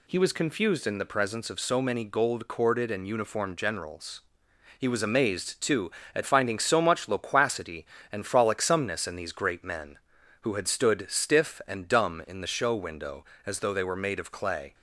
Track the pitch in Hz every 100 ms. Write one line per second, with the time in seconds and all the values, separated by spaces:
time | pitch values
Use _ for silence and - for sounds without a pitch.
0 | _ 180 185 - 165 - 214 160 110 101
1 | 98 107 101 113 - 98 - 127 131 120
2 | 107 110 117 120 - - 113 117 120 98
3 | 95 110 104 107 95 87 104 107 78 78
4 | - - _ _ _ _ - - 131 120
5 | 104 123 123 90 - - - 135 87 -
6 | - - - 135 123 110 - 160 165 170
7 | - 101 - 139 139 - - 85 - -
8 | - 104 101 127 113 107 - 165 120 80
9 | - 87 85 - 95 87 90 82 73 71
10 | _ _ _ _ 113 101 95 - 120 101
11 | 98 - - 151 156 - - 98 90 120
12 | 95 82 80 95 92 - 120 113 87 76
13 | 71 69 - - - 98 104 98 92 92
14 | 98 92 82 - 101 82 69 _